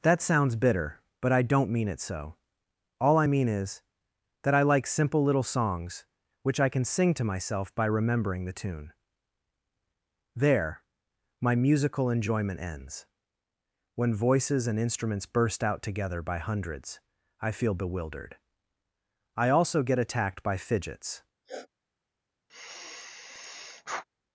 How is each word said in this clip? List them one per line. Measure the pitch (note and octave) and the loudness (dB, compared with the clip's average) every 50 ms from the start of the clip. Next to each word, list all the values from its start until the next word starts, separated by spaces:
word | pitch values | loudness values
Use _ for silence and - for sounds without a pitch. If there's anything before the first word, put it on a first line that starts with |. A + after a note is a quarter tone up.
| - | 4
That | D#3+ F3 E3+ | 4 2 4
sounds | - - E3 D3 C#3+ C3+ A#2 | 2 2 4 4 4 4 2
bitter; | A2 B2 B2 G#2+ F2+ D#2 D2+ - _ _ _ _ _ | 4 4 4 4 2 0 -4 -8 _ _ _ _ _
but | - B2+ | 0 2
I | B2+ B2+ B2+ | 4 4 4
don't | A#2 C#3+ C#3 C3+ F2+ | 4 2 2 2 2
mean | A#2 A#2 A2 | 0 0 0
it | G2+ E2+ - | -2 -4 -6
so. | - - F#2+ D#2 D2 D#2 - _ _ _ _ _ _ _ _ _ _ _ _ _ | -8 -8 -8 -8 -8 -10 -14 _ _ _ _ _ _ _ _ _ _ _ _ _
All | A#2+ C#3 D#3 | 2 4 4
I | D#3+ D3+ | 4 4
mean | C#3+ C#3+ C#3 B2+ | 4 4 4 2
is, | A#2 G#2+ G2+ G2 G2 - - _ _ _ _ _ _ _ _ _ _ _ _ - | 2 2 0 -2 -4 -8 -14 _ _ _ _ _ _ _ _ _ _ _ _ 0
that | C#3 C#3 | 2 4
I | C#3+ | 4
like | C#3+ C#3+ C#3+ C#3 B2 | 6 6 4 2 2
simple | - - - D#3 C#3 - D#3 C#3+ | 0 0 0 0 2 2 2 4
little | C#3+ C#3 C3+ A#2+ | 4 4 2 0
songs, | - - B2+ A#2 G#2 F#2 E2+ E2+ F2+ - - - _ _ _ _ _ _ _ _ | 0 0 0 0 0 -2 -4 -6 -10 -12 -16 -20 _ _ _ _ _ _ _ _
which | C3+ C3+ - | -2 2 2
I | C#3 C3 | 0 2
can | - C3+ B2 | 2 0 -2
sing | - - - F#3 F3+ E3 | 0 2 2 4 4 4
to | - A#2+ | 2 0
myself | G#2+ F#2+ F2+ - - A2 G2 G2 - _ | -2 -2 -4 -4 -4 -4 -4 -4 -4 _
by | - A2 | 0 0
remembering | G#2+ G#2+ A2 A2 A#2 A#2+ A#2+ G#2 G2+ F2+ F2+ F#2 | 2 2 2 2 2 2 0 0 -2 -2 -4 -6
the | F2+ F2+ | -6 -8
tune. | - - G2+ E2+ D#2 D2+ D#2+ _ _ _ _ _ _ _ _ _ _ _ _ _ _ _ _ _ _ _ _ _ _ _ _ _ _ _ _ _ | -6 -8 -8 -6 -8 -10 -14 _ _ _ _ _ _ _ _ _ _ _ _ _ _ _ _ _ _ _ _ _ _ _ _ _ _ _ _ _
There, | A#2 C3+ D3 C#3 G#2 E2 D#2 D2+ - _ _ _ _ _ _ _ _ _ _ _ _ | 0 4 4 4 4 2 -2 -6 -10 _ _ _ _ _ _ _ _ _ _ _ _
my | B2 B2 A#2+ | 0 2 4
musical | A#2+ B2+ C#3 D3+ C#3+ C#3 C#3+ - - C3 B2 | 4 4 4 4 4 2 0 0 0 0 2
enjoyment | A#2+ A#2 G#2+ A2+ A2 G#2+ G#2 G2 F#2 C#2+ | 0 0 0 0 0 0 0 -2 -4 -4
ends. | E2+ F2 D#2 C#2 C2 C2+ - - - _ _ _ _ _ _ _ _ _ _ _ _ _ _ _ _ _ _ | -6 -8 -8 -10 -12 -14 -16 -18 -18 _ _ _ _ _ _ _ _ _ _ _ _ _ _ _ _ _ _
When | - A#2+ A#2+ A2+ | -2 0 0 0
voices | G2+ A#2 B2 C3 C3+ - - C#3+ C3+ A2+ | 2 2 4 4 2 2 2 0 0 0
and | A#2 G#2+ | 0 0
instruments | A2 A#2 A#2 - - A#2+ A2+ G#2 G2 - | 0 0 -2 -2 -4 -2 -2 -2 -4 -6
burst | _ - A#2+ A#2 A2 - - A#2 | _ 0 2 2 2 0 -2 -2
out | G#2+ G2+ - | -2 -2 -2
together | - A2 G2 G#2 G2 F#2 F2 E2+ | -6 -6 -4 -4 -4 -4 -4 -4
by | D#2+ E2+ F2 | -4 -4 -6
hundreds, | E2+ E2 A2 G#2+ G#2 F#2 E2+ D2+ C2+ - - - - _ _ _ _ _ _ _ _ | -4 -4 -2 -2 -2 -2 -4 -8 -8 -10 -14 -18 -18 _ _ _ _ _ _ _ _
I | A2 A2 | -6 -6
feel | G#2 - A#2+ A2+ G2 | -2 0 0 0 0
bewildered. | E2+ G2 F2+ F2 F#2 E2 D#2 D2 C#2 A1+ - - _ _ _ _ _ _ _ _ _ _ _ _ _ _ _ _ _ _ _ _ | -2 -2 -4 -2 -4 -6 -6 -8 -12 -12 -14 -18 _ _ _ _ _ _ _ _ _ _ _ _ _ _ _ _ _ _ _ _
I | A2+ A#2+ B2 | 0 2 4
also | C3+ D#3+ F3 - - D#3+ | 4 4 4 4 2 0
get | B2+ A#2+ C3 | 2 2 2
attacked | B2 A#2 - - B2 G#2 F#2+ - - _ | 0 0 0 0 -2 -2 -2 -4 -4 _
by | G#2 G2 | -4 -4
fidgets. | F#2 - - A#2 G2 E2+ D#2+ B1 - - - - - _ _ _ _ _ _ - - - _ _ _ _ _ _ _ _ _ _ _ _ _ _ _ _ _ - - - - - - - - - - - - - - - - - - - - - - - - - - _ - - - - _ _ _ _ _ | -4 -2 0 -2 -2 0 -4 -12 -12 -12 -12 -12 -14 _ _ _ _ _ _ -14 -14 -14 _ _ _ _ _ _ _ _ _ _ _ _ _ _ _ _ _ -20 -20 -18 -16 -16 -16 -16 -16 -16 -16 -16 -16 -18 -18 -18 -18 -18 -18 -18 -16 -16 -16 -18 -18 -20 -18 _ -8 -8 -8 -8 _ _ _ _ _